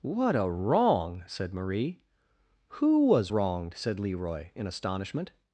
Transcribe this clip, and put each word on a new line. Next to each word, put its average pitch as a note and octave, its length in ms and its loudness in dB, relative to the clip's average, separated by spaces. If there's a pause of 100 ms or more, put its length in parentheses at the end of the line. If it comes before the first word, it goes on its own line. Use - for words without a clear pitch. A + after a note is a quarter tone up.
"What G#3+ 340 0
a G2 140 2
wrong!" F#2 760 2
said F#2 260 -6
Marie. G2 460 -4 (760)
"Who D4+ 300 4
was A#2 280 4
wronged?" F2+ 460 0
said G#2 240 -4
Leroy, F2+ 560 -4
in G#2+ 120 -6
astonishment. F#2+ 640 -6 (220)